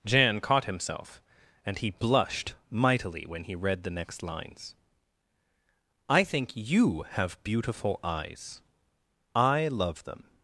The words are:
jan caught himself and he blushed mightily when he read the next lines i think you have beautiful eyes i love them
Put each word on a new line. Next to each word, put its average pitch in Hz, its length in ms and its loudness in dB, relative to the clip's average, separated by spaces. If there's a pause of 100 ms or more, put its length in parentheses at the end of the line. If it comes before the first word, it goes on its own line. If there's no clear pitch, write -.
jan 113 360 6
caught 135 240 2
himself - 560 -8 (440)
and 98 120 -4
he 110 140 -2
blushed - 640 0 (160)
mightily 120 560 0
when 82 180 -10
he 92 120 -8
read 92 280 0
the 95 60 -4
next 87 320 -6
lines - 540 -10 (1300)
i 175 160 6
think 139 320 -4
you 117 540 2
have - 340 -2
beautiful 107 580 -2
eyes - 600 -6 (760)
i 139 320 4
love 92 380 -2
them - 240 -14 (140)